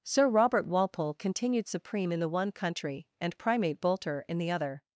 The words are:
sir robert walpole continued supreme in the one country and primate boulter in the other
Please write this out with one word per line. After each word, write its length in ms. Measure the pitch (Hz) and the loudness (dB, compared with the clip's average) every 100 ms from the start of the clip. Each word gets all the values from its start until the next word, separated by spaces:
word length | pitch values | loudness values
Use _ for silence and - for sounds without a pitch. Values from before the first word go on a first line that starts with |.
sir 240 | - - 277 | 2 4 6
robert 380 | 214 240 220 | 6 6 4
walpole 480 | 160 180 190 - 151 | 2 0 0 0 -4
continued 540 | 151 190 185 247 240 208 | -2 -4 -2 0 0 -2
supreme 440 | 175 - 208 180 | -8 -4 -2 -2
in 80 | 170 | 0
the 80 | 165 | 0
one 240 | 175 196 | 0 -2
country 560 | - 175 170 151 139 - _ | -4 -4 -4 -6 -8 -12 _
and 180 | 170 - | -8 -4
primate 420 | 226 240 175 147 | -2 2 0 0
boulter 440 | 180 185 165 143 - | 0 0 -2 -6 -4
in 120 | 170 | -4
the 100 | 170 | -2
other 320 | 175 143 139 _ _ | -2 -4 -6 _ _